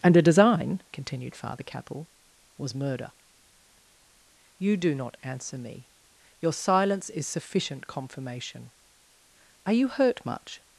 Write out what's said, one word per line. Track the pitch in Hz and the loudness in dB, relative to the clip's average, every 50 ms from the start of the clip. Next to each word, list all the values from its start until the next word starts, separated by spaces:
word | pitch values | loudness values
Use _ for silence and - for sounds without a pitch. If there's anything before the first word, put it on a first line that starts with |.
| - | 8
"And | 175 170 | 10 8
a | 175 | 10
design," | 156 170 156 185 202 240 226 190 131 127 - 185 - _ | 8 10 8 8 8 6 6 2 0 -2 -4 -6 -6 _
continued | - - 135 - 139 127 123 127 - | -14 -12 -10 -8 -8 -8 -10 -12 -12
Father | - - - - 120 - | -10 -10 -10 -10 -10 -12
Capel, | - - 123 - - - 139 160 _ _ _ _ _ _ _ _ _ _ | -12 -12 -12 -12 -10 -12 -12 -12 _ _ _ _ _ _ _ _ _ _
"was | - 139 127 113 | -10 -10 -8 -6
murder. | 135 139 139 131 120 117 - - _ _ _ _ _ _ _ _ _ _ _ _ _ _ _ _ _ _ _ _ _ _ _ _ _ _ _ _ | -4 -4 -4 -4 -6 -8 -14 -16 _ _ _ _ _ _ _ _ _ _ _ _ _ _ _ _ _ _ _ _ _ _ _ _ _ _ _ _
You | _ 190 202 214 | _ 0 0 0
do | 185 175 170 143 | 2 2 0 0
not | 135 127 120 - _ - | 0 -4 -8 -10 _ -10
answer | 131 131 127 - - - | -10 -8 -8 -10 -12 -12
me; | 127 120 117 - - 127 _ _ _ _ _ _ _ _ _ _ _ | -12 -12 -12 -14 -16 -18 _ _ _ _ _ _ _ _ _ _ _
your | - 165 147 | -2 -2 -2
silence | - - - 190 185 196 202 196 190 - - | 0 0 2 4 4 4 2 0 -2 -6 -10
is | - 156 139 | -10 -8 -8
sufficient | - - - - - - 190 - - 143 131 - | -6 -8 -8 -8 -2 -4 -4 -2 -2 -10 -12 -12
confirmation. | - - 143 131 127 - 143 131 127 123 127 - - - 123 120 120 _ _ _ _ _ _ _ _ _ _ _ _ _ _ _ _ _ _ _ | -12 -10 -10 -10 -10 -12 -10 -10 -10 -10 -10 -12 -12 -14 -16 -18 -18 _ _ _ _ _ _ _ _ _ _ _ _ _ _ _ _ _ _ _
Are | 185 220 | 0 2
you | 233 269 | 2 2
hurt | 247 - - 269 247 - - - | 0 2 2 2 2 2 -2 -6
much?" | 120 - - _ - - - _ _ _ | -8 -8 -8 _ -18 -20 -20 _ _ _